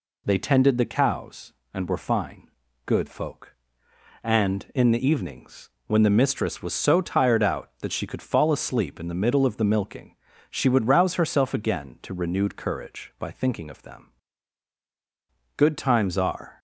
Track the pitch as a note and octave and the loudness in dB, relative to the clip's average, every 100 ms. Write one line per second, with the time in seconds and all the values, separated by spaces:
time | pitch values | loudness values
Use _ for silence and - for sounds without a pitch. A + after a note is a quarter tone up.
0 | _ _ - G2 - C3+ C3+ B2 A#2 - | _ _ -2 -2 2 4 4 2 -2 0
1 | G#2 G2 G#2+ - - _ _ G2 F2+ F2+ | 0 0 -8 -18 -20 _ _ -8 -4 -4
2 | - A#2 D2+ G2+ _ _ _ _ - A2 | -2 -2 -2 -12 _ _ _ _ -2 -2
3 | D#2+ - D2+ - - _ _ _ _ _ | -2 -8 -10 -10 -20 _ _ _ _ _
4 | _ - A2+ A2+ G2 G2 - - A#2+ A#2 | _ -10 0 2 2 -2 -4 2 2 2
5 | C3+ D3 F2 B1 - - - _ _ G#2+ | 2 0 -2 -10 -20 -20 -20 _ _ 4
6 | G#2+ G#2 C3+ - F#2 - F2 - - F3 | 6 4 2 0 -4 -4 -8 -2 2 2
7 | F3+ D#3 B2+ A2+ G#2 D2+ - _ C3+ - | 2 0 2 4 2 -2 -8 _ -8 -6
8 | - - - B2+ D#3+ D3 - B2 D#2+ - | -8 -8 -2 0 2 0 -2 -2 -2 -6
9 | F2 F2 A2 C#3 C3+ G#2+ G#2 G#2+ G2 - | -6 -2 0 2 0 0 0 2 -2 -10
10 | - _ _ _ _ - C3+ B2+ A2+ D3 | -18 _ _ _ _ -2 2 2 4 4
11 | F#3 - D#3+ D3 C3 A#2+ A2 F2 C#2 B1 | 2 0 0 0 0 -2 -2 -4 -6 -18
12 | - F2+ E2+ F#2+ G2+ - - C#2 - - | -10 -4 -2 0 0 -2 -6 -6 -10 -16
13 | - _ E2+ - C3 A#2+ D#2 - - G1+ | -20 _ -12 -4 -4 -2 -10 -14 -18 -20
14 | - _ _ _ _ _ _ _ _ _ | -20 _ _ _ _ _ _ _ _ _
15 | _ _ _ _ _ - D3+ D3+ C3+ A#2+ | _ _ _ _ _ 0 0 2 2 2
16 | G2 F2+ F#2 - - - | 2 0 -2 -2 -14 -20